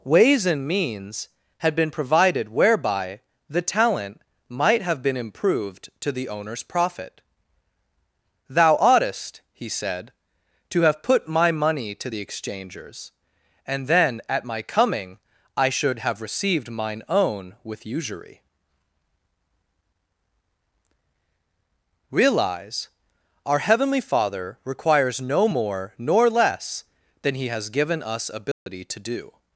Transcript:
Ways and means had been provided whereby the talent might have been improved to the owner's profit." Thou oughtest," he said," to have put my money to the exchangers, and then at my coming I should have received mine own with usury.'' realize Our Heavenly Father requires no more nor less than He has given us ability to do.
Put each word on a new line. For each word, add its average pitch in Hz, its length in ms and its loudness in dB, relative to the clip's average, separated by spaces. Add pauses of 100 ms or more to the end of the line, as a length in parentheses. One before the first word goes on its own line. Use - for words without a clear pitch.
Ways 202 420 6
and 143 220 0
means 113 600 -4 (280)
had 160 180 0
been 160 160 2
provided 147 580 2
whereby 113 720 0 (260)
the 160 140 -2
talent 170 600 -2 (280)
might 151 320 2
have 165 220 -4
been 135 120 0
improved 113 720 -4 (100)
to 147 120 -4
the 127 160 -6
owner's 104 360 -8
profit." - 580 -4 (1300)
Thou 160 280 6
oughtest," 190 640 2 (120)
he 117 160 -10
said," 95 420 -6 (600)
to 175 100 2
have 156 220 2
put - 240 2
my 165 240 2
money 151 440 -2
to - 140 -8
the 110 140 -4
exchangers, 95 920 -12 (560)
and 135 200 -4
then 143 420 2
at 127 160 -4
my 113 180 -6
coming 113 560 0 (380)
I 135 120 2
should 127 300 -2
have 110 220 -4
received 127 500 -4
mine 110 380 -6
own 107 540 0
with 110 220 -10
usury.'' 110 560 -8 (3750)
realize 117 800 0 (560)
Our 143 140 2
Heavenly 254 420 2
Father 101 640 -2
requires 131 580 0
no 151 280 2
more 101 500 -2
nor 185 320 2
less 220 540 0 (400)
than 139 120 0
He 131 120 -4
has 110 220 -4
given 151 340 -2
us 110 260 -6
ability 95 560 -10
to - 140 -12
do. 101 380 -8 (180)